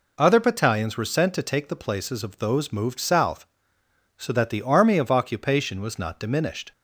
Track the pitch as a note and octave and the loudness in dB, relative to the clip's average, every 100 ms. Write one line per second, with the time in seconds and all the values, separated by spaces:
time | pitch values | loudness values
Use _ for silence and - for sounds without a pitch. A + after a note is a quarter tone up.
0 | _ - D#3 A3 A#3 A3+ C#3 G#2+ A2 A2+ | _ 4 6 6 4 2 2 2 -2 -4
1 | A2 - F#3 F3+ - C#3 C#3+ F3 - G2+ | -2 0 0 -2 -4 -4 -4 -8 -4 -4
2 | - A#2+ G2+ - G#2+ C3+ D3 G#2 A#2 - | -4 -8 -8 -6 -2 0 -2 -4 -4 -4
3 | - F3 G#2+ D2 - _ _ _ _ _ | 0 2 2 -4 -16 _ _ _ _ _
4 | _ _ - A#2+ A#2 G#2 B2 D3+ A3+ F#3+ | _ _ -4 -2 0 -4 2 4 4 2
5 | B2 B2+ - A2 - C#3+ - F#2+ G#2+ - | 2 0 0 -4 -2 -2 -2 -8 -8 -6
6 | E2+ - G#2+ C#3+ C3+ - - _ | -8 -6 -4 -4 -4 -8 -16 _